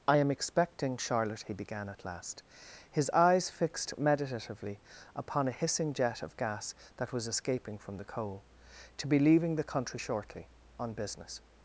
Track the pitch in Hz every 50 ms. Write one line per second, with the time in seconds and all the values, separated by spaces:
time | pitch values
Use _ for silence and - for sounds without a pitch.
0 | _ - 143 147 143 143 139 - - - _ 170 170 - _ - 147 131 127 120
1 | - - 127 117 113 107 107 110 - - 104 95 98 - 110 104 104 98 98 -
2 | - 95 90 87 - - - - _ _ - - - - - - - - - 156
3 | 139 - - 170 170 175 180 185 180 - - - 170 160 - - - - - -
4 | 143 151 147 139 143 131 127 110 - - 107 - - 101 101 - - - - -
5 | - - - - - - - 147 135 131 117 - 170 160 - - 160 151 135 -
6 | 127 120 113 - - - - - 127 110 104 104 - - - - - - - -
7 | 127 - - 123 110 117 110 - _ - 127 120 - - 104 113 - - 101 92
8 | 104 - - 120 110 101 98 98 - _ - - - - - - - - - -
9 | - 135 147 143 143 156 160 165 170 170 160 151 147 - - 143 120 - - 120
10 | - - 123 104 101 - - 87 82 - - - - - - - 123 117 107 117
11 | 104 98 - - 85 - - - _ _ _ _